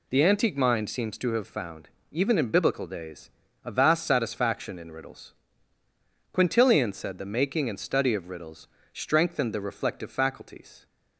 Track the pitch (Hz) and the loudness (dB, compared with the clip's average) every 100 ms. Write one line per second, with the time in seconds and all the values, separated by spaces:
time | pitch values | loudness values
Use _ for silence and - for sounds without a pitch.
0 | _ 131 165 208 220 139 127 113 107 - | _ 2 4 4 2 2 2 2 -2 -4
1 | 110 - 123 113 101 110 87 80 78 _ | -4 -2 -2 -2 -4 -8 -8 -10 -18 _
2 | _ 160 196 202 120 165 165 - 90 90 | _ -4 0 2 2 2 2 0 -8 -6
3 | 80 76 - _ _ _ 123 107 143 165 | -10 -12 -20 _ _ _ -6 2 4 2
4 | - 127 117 - 120 110 - 90 82 80 | 0 0 0 -2 -2 -2 -6 -10 -10 -12
5 | 73 - - _ _ _ _ _ _ _ | -14 -16 -20 _ _ _ _ _ _ _
6 | _ _ _ - 180 - 262 185 113 - | _ _ _ 2 4 6 6 6 2 -2
7 | 101 92 98 110 139 160 131 104 - 135 | -8 -6 -4 -2 0 0 -4 -4 -2 0
8 | 135 104 87 87 82 80 - _ _ - | 2 0 -4 -10 -10 -14 -20 _ _ -12
9 | - 156 170 - 120 104 98 - 127 - | 0 2 2 0 -2 -2 -6 -2 -4 -4
10 | 104 - 135 - - - - - _ _ | -8 -2 -2 -2 -16 -16 -18 -20 _ _
11 | _ | _